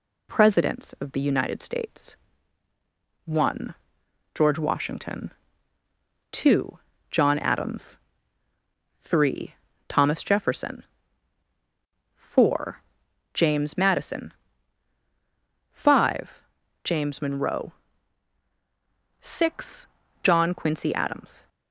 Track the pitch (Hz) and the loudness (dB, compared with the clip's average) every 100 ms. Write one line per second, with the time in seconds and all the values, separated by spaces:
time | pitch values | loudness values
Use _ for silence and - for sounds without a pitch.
0 | _ _ _ - 214 - 69 64 - - | _ _ _ 4 4 4 -2 -6 -14 -12
1 | 143 135 143 135 - - - - - - | -6 -4 0 -2 -2 -6 -6 -6 -6 -12
2 | - - _ _ _ _ _ _ _ _ | -20 -20 _ _ _ _ _ _ _ _
3 | _ _ - 156 135 - - - _ _ | _ _ -4 0 2 0 -10 -12 _ _
4 | _ _ _ - 151 160 156 - - - | _ _ _ 2 2 2 -2 -4 -6 -8
5 | - - - _ _ _ _ _ _ _ | -8 -8 -10 _ _ _ _ _ _ _
6 | _ _ _ - 294 165 - - _ _ | _ _ _ 0 4 4 0 -14 _ _
7 | _ - 143 147 - - - - - - | _ 0 2 2 0 -2 -2 -8 -14 -20
8 | _ _ _ _ _ _ _ _ _ _ | _ _ _ _ _ _ _ _ _ _
9 | - 160 147 - - _ _ _ _ - | -2 2 2 0 -10 _ _ _ _ 2
10 | 143 156 - 202 - 131 - - _ _ | 2 0 0 0 0 -4 -8 -12 _ _
11 | _ _ _ _ _ _ _ _ _ _ | _ _ _ _ _ _ _ _ _ _
12 | _ _ _ - 185 - - - _ _ | _ _ _ 4 4 2 -6 -12 _ _
13 | _ _ _ - 156 151 147 - 196 165 | _ _ _ 0 0 2 -2 0 0 0
14 | - - - _ _ _ _ _ _ _ | -4 -10 -12 _ _ _ _ _ _ _
15 | _ _ _ _ _ _ _ _ - 269 | _ _ _ _ _ _ _ _ 4 6
16 | 147 - - - _ _ _ _ - 160 | 4 0 -10 -20 _ _ _ _ -2 -2
17 | 147 - 143 139 139 - - _ _ _ | -2 -4 -4 -2 -2 -2 -6 _ _ _
18 | _ _ _ _ _ _ _ _ _ _ | _ _ _ _ _ _ _ _ _ _
19 | _ _ - - 330 - - - - _ | _ _ -14 -2 -2 -2 -14 -16 -20 _
20 | _ _ - 170 170 175 156 160 160 - | _ _ 2 2 2 -2 -4 -2 -4 -2
21 | - - - - _ _ _ | -4 -6 -14 -20 _ _ _